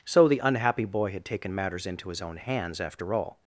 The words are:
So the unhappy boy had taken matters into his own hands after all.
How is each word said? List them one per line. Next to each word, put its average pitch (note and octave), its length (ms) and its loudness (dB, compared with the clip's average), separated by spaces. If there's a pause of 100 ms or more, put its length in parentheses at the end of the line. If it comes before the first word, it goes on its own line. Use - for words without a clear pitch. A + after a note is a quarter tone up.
So E3+ 220 8
the C#3+ 120 4
unhappy A#2+ 460 2
boy G#2 260 -2
had F#2+ 140 -10
taken G2 280 -6
matters F#2 320 -4
into F#2 240 -8
his E2 120 -8
own E2+ 160 -10
hands F2 420 -6
after F2+ 340 -6
all. - 280 -4 (140)